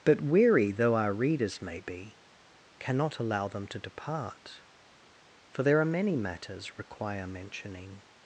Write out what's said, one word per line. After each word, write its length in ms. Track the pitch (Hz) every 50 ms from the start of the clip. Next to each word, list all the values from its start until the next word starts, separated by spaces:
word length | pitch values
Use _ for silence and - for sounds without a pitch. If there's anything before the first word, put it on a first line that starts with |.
| _
But 180 | 160 151 147
weary 500 | 151 139 156 196 233 240 214 139 104 101
though 240 | 98 107 117 117 113
our 180 | 113 107 104 101
readers 480 | 104 123 147 160 139 117 95 - -
may 200 | 101 90 82 87
be, 360 | - - 90 90 98 110 - - - - - - - - - - - - - -
cannot 400 | - - 127 131 156 156 - -
allow 280 | 123 113 107 101 101
them 200 | 101 - 104 101
to 120 | 98 - 101
depart, 840 | - 98 - - - - 156 156 123 95 - - - - - - - - - - - - - - - - - - - - - - - -
for 100 | - - 127
there 160 | 139 147 156
are 60 | 156
many 300 | 160 165 175 202 208 175
matters 640 | 127 101 92 87 85 - - 98 95 98 - - -
require 480 | - - - - 110 104 101 98 95
mentioning. 760 | 92 95 90 92 101 - - - 104 92 92 92 98 98 98 - - - - -